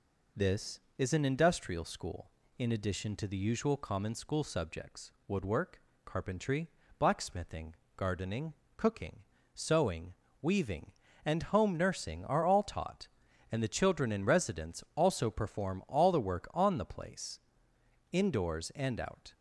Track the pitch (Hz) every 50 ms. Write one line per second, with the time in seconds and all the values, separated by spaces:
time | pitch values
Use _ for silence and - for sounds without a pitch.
0 | _ _ _ _ _ _ _ 104 98 95 95 104 - - - - _ _ _ -
1 | 135 120 160 156 147 135 135 127 156 175 175 - - - 90 82 80 - - -
2 | - 87 - - - - _ _ _ _ _ - 127 117 117 107 104 104 92 -
3 | - 107 101 - 113 95 101 95 98 107 120 117 - 147 143 139 - - 101 98
4 | 101 110 113 - - - 147 151 143 - - 90 82 78 - - - - _ -
5 | - - _ _ _ - 101 98 - 98 107 135 185 - - - _ _ _ _
6 | _ - - 98 - - 92 87 - - 135 151 170 - _ _ _ - - _
7 | - 170 208 - - - - 90 85 - - 80 80 80 80 _ _ _ _ -
8 | 98 92 90 85 92 92 101 123 156 160 - _ _ _ _ - - 226 226 -
9 | - - - - - _ _ _ _ _ _ - - - 156 165 151 104 85 82
10 | 85 90 90 _ _ _ _ _ - 160 202 208 160 113 87 76 76 - - _
11 | _ _ - - - 151 156 165 156 - - 214 220 208 180 156 175 196 170 -
12 | - - 78 82 92 - 131 160 165 180 196 202 208 - - - - - - -
13 | - - _ _ _ _ _ _ - _ - 113 113 107 - - 190 190 180 151
14 | 139 113 104 98 98 107 151 185 - - 92 80 78 82 82 - - _ _ 147
15 | 170 190 - - 135 113 - - 110 - - - 101 95 92 95 - - - 143
16 | 170 190 175 156 107 95 90 85 - - - 165 190 208 185 123 82 - - -
17 | - - - - - - - - _ _ _ _ _ _ _ _ _ _ _ _
18 | _ _ - 175 202 202 135 107 87 85 80 80 82 - - - 135 135 120 87
19 | 78 - - - _ - - _